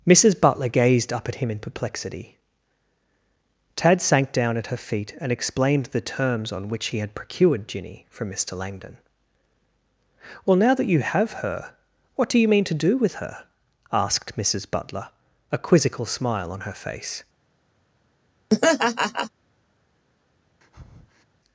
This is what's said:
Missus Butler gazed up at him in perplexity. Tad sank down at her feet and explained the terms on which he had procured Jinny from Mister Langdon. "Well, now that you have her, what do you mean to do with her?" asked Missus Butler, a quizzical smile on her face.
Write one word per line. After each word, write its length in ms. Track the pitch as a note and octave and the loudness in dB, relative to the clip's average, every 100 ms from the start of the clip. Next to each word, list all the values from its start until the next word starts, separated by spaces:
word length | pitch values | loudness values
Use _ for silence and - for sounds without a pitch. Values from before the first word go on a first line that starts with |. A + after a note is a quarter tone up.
Missus 300 | - C#3 A3+ | 6 8 8
Butler 360 | F3 D3+ C3 B2+ | 6 2 2 0
gazed 440 | C3 B2 B2 - | 4 6 4 2
up 160 | A#2+ B2 | -6 -6
at 80 | - | -6
him 140 | A#2+ | -6
in 80 | G#2 | -6
perplexity. 800 | - - A#2+ - G2+ F2+ - _ _ _ _ _ _ _ _ _ _ _ _ _ _ - | -10 -8 -8 -6 -10 -10 -16 _ _ _ _ _ _ _ _ _ _ _ _ _ _ 2
Tad 240 | E3 F#3 | 4 4
sank 320 | - C#3 C3+ | 4 2 2
down 240 | - A#2+ A#2 | 0 0 -2
at 120 | - | -4
her 100 | B2 | -8
feet 360 | - G#2+ G2+ - | -4 -6 -6 -8
and 100 | C#3+ | -6
explained 560 | A#2+ - - C3 C#3+ B2 | -4 -4 0 2 2 0
the 140 | A#2+ | -6
terms 520 | - - C3 A#2 A2 | -6 -4 -2 -2 -4
on 180 | F#2+ G2+ | -8 -6
which 180 | A2 - | -6 -4
he 120 | A2+ | -6
had 140 | G#2 | -6
procured 540 | - - - F3+ A#2 G#2 | -10 -14 2 4 4 -4
Jinny 380 | G2 E2+ - _ | -10 -10 -16 _
from 200 | - G#2+ | -10 -8
Mister 260 | F#2 - F#2 | -6 -8 -6
Langdon. 400 | F#2+ G2 - - _ _ _ _ _ _ _ _ _ _ _ _ - - - | -8 -10 -16 -20 _ _ _ _ _ _ _ _ _ _ _ _ -20 -6 2
"Well, 100 | F#3 | 4
now 180 | A#3 | 6
that 140 | C4 B3 | 2 2
you 120 | D#3+ | 2
have 340 | - E3+ A3 - | 2 0 0 -2
her, 320 | G2+ F2 - _ _ _ _ - | -6 -6 -10 _ _ _ _ -4
what 140 | A#3+ | 2
do 80 | A#3+ | 4
you 100 | A3 | 4
mean 160 | G#3 | 4
to 100 | F#3+ | 2
do 220 | D#3 D#3+ C4 | 0 0 2
with 200 | A3 - | 0 -2
her?" 280 | - - - _ _ _ _ | -12 -12 -20 _ _ _ _
asked 460 | A2 G2 - - - | -2 0 -4 -6 -4
Missus 260 | G2+ G2+ | -4 -4
Butler, 460 | - F2 - F#2+ - _ _ _ _ | -4 -6 -6 -10 -12 _ _ _ _
a 60 | - | -8
quizzical 480 | - E3+ C3 - A2+ | 4 4 4 -4 -8
smile 440 | - B2 G#2+ E2+ | -4 -4 -4 -6
on 120 | G2 | -8
her 120 | G2+ | -10
face. 500 | F#2 - - - - - _ _ _ _ _ _ _ _ _ _ _ _ G#3+ E4 D#4 A#3+ A#3+ A3 - A#3+ _ _ _ _ _ _ _ _ _ _ _ _ _ _ - - - _ _ _ _ _ | -10 -10 -10 -12 -14 -16 _ _ _ _ _ _ _ _ _ _ _ _ 2 4 2 0 -2 -4 -4 -8 _ _ _ _ _ _ _ _ _ _ _ _ _ _ -20 -20 -20 _ _ _ _ _